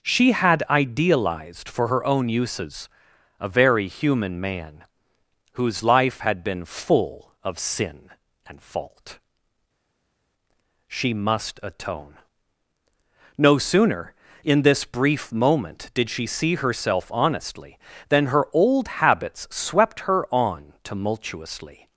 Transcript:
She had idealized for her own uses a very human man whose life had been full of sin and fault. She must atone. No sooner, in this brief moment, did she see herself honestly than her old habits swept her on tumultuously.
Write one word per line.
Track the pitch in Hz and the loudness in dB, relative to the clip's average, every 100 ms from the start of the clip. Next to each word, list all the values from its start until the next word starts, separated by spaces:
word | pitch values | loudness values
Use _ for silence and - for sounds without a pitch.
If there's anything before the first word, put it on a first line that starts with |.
She | - - 247 | -2 2 2
had | 202 180 160 - | 4 2 2 2
idealized | 147 135 117 175 147 95 82 80 87 - | 0 0 0 2 2 2 -2 -10 -16 -10
for | - 117 | -4 0
her | 127 | 0
own | 135 139 120 | 0 0 0
uses | 117 123 - 80 - - _ _ _ _ _ | -2 -2 -6 -10 -12 -20 _ _ _ _ _
a | 104 | -2
very | 123 131 113 95 | 4 6 4 -2
human | - 151 131 98 87 | -2 0 0 -2 -4
man | 95 92 78 76 _ _ _ _ _ _ _ | -6 -6 -10 -18 _ _ _ _ _ _ _
whose | - 120 90 | -4 -4 0
life | 113 127 131 - | 4 4 2 -2
had | 110 95 | -4 -4
been | 87 90 | -6 -8
full | 87 - - 147 80 64 - _ | -10 -14 0 0 0 -8 -20 _
of | 98 90 | -10 -8
sin | - - 95 71 - - _ _ - | -8 -6 -6 -8 -20 -20 _ _ -20
and | 71 | -20
fault. | - 80 71 _ - - _ _ _ _ _ _ _ _ _ _ _ _ _ _ _ _ _ | -10 -10 -10 _ -20 -20 _ _ _ _ _ _ _ _ _ _ _ _ _ _ _ _ _
She | - 131 | -4 -2
must | 107 101 110 - - | -2 0 -2 -4 -12
atone. | 101 - - 82 71 73 _ _ _ _ _ _ _ _ _ _ _ - | -16 -10 -10 -10 -12 -20 _ _ _ _ _ _ _ _ _ _ _ 4
No | 147 143 | 6 6
sooner, | - 180 220 90 82 _ _ - | 4 4 4 0 -8 _ _ -8
in | - 143 | 0 4
this | 143 139 | 4 2
brief | - 123 139 147 - | -2 -2 0 0 -6
moment, | 113 127 156 82 73 - | 0 2 2 -2 -12 -6
did | - 113 | -4 -2
she | - 117 | -4 -6
see | - 160 | -4 -4
herself | 170 131 117 113 92 - | -2 -4 -4 -2 -2 -2
honestly | 104 151 110 - - - _ - - - | -2 0 -2 -8 -16 -20 _ -20 -20 0
than | 143 139 | 2 4
her | 143 - | 0 0
old | 156 220 269 226 | 2 2 2 -2
habits | - 156 95 85 - - | 2 4 4 -2 -12 -14
swept | - - 170 226 - | -10 -2 2 2 0
her | - 190 - | -2 -2 0
on | 127 113 78 71 _ | 0 0 -4 -14 _
tumultuously. | - 101 101 110 - 82 80 - 76 73 _ | -10 -4 -4 -4 -8 -12 -12 -14 -16 -20 _